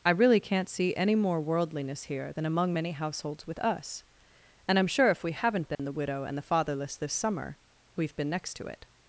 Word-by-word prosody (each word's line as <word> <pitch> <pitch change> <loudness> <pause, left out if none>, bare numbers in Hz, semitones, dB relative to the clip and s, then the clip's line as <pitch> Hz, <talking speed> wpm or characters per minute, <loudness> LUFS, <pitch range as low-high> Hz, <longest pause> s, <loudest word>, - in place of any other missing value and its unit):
I 175 - +6
really 230 +5 +8
can't 190 -1 -1
see 185 0 0
any 190 +5 +3
more 190 -6 +3
worldliness 155 -4 -2
here 140 -3 -6
than 155 - -4
among 175 +3 +1
many 170 0 -1
households 155 -1 -6
with 165 - -8
us; 225 - -2 0.7
and 190 0 +6
I'm 190 - +5
sure 260 +8 +6
if 190 - +2
we 165 -1 -2
haven't 195 -4 0
been 145 -2 -4
the 140 - -5
widow 140 -2 -3
and 140 +1 -6
the 145 - -5
fatherless 145 -3 -1
this 150 -2 -4
summer, 200 -10 -2 0.4
we've 155 -3 -3
been 145 -1 -2
next 175 -1 -4
to - - -10
it." - - -12
165 Hz, 220 wpm, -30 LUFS, 145-185 Hz, 0.7 s, really